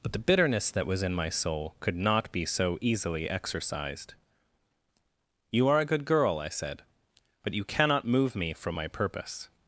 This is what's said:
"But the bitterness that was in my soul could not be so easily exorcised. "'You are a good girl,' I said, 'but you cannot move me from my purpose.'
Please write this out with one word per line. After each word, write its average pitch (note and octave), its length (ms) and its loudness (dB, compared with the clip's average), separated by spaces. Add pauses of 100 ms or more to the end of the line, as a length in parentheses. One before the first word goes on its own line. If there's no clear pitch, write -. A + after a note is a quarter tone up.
"But - 100 -4
the G#2 60 -4
bitterness D3 520 4
that F2 160 0
was F#2+ 160 0
in F2+ 100 0
my E2 160 0
soul D#2 500 -2
could F#2 160 0
not G#2+ 360 2
be E2+ 140 -2
so F2 360 0
easily E2+ 480 0
exorcised. D2 880 -6 (1400)
"'You B2 160 4
are D3 120 6
a D#3 60 2
good D3 200 -2
girl,' C3+ 340 2
I D2+ 100 -6
said, - 340 -8 (600)
'but G#2+ 100 -4
you G#2 100 -2
cannot D3+ 420 2
move B2+ 300 2
me E2+ 180 -2
from - 220 -6
my D#2+ 140 -4
purpose.' - 640 -6 (180)